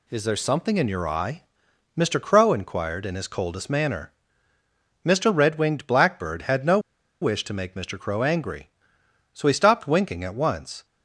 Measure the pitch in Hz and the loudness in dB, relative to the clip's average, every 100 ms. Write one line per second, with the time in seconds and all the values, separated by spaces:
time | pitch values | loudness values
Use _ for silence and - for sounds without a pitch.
0 | _ 120 107 104 - 147 226 202 123 95 | _ -4 -2 -2 0 0 0 0 0 -2
1 | 82 78 95 160 _ _ _ _ _ - | -2 -2 -4 -6 _ _ _ _ _ -4
2 | 170 135 - 202 226 127 90 90 82 85 | -2 -2 4 6 6 2 -2 -4 -4 -4
3 | 98 92 - - 90 90 - 143 151 92 | -6 -6 -6 -4 -4 -6 -4 -2 -2 -4
4 | 73 _ _ _ _ _ _ _ _ _ | -10 _ _ _ _ _ _ _ _ _
5 | 165 190 226 170 147 156 156 147 - 123 | 0 2 4 4 4 4 0 0 2 4
6 | 175 180 80 82 - 135 143 196 - _ | 4 2 -8 -6 -2 -2 2 0 0 _
7 | _ _ 143 104 - 101 92 95 90 95 | _ _ -2 -2 -4 -6 -6 -8 -10 -8
8 | - 101 135 170 123 76 - _ _ _ | -6 -2 0 -2 -4 -10 -14 _ _ _
9 | _ _ _ - 147 135 202 220 143 165 | _ _ _ 0 0 6 4 4 0 0
10 | 202 87 92 107 156 85 69 - _ _ | 0 -6 -8 -2 -2 -2 -8 -18 _ _